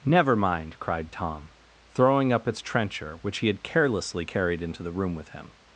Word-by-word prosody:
"Never 145 Hz, -3 st, +6 dB
mind!" 90 Hz, -6 st, -1 dB
cried 80 Hz, -1 st, -4 dB
Tom, 80 Hz, -3 st, -7 dB, 0.4 s
throwing 130 Hz, 0 st, +5 dB
up 115 Hz, 0 st, +1 dB
its 115 Hz, -2 st, -2 dB
trencher, 100 Hz, -9 st, -3 dB
which 100 Hz, +1 st, -4 dB
he 115 Hz, -, +1 dB
had 100 Hz, -3 st, 0 dB
carelessly 85 Hz, -1 st, +1 dB
carried 85 Hz, 0 st, -1 dB
into 85 Hz, +1 st, -7 dB
the 85 Hz, 0 st, -7 dB
room 95 Hz, -2 st, -2 dB
with 75 Hz, -, -12 dB
him. -, -, -17 dB
90 Hz, 190 wpm, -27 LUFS, 85-115 Hz, 0.4 s, Never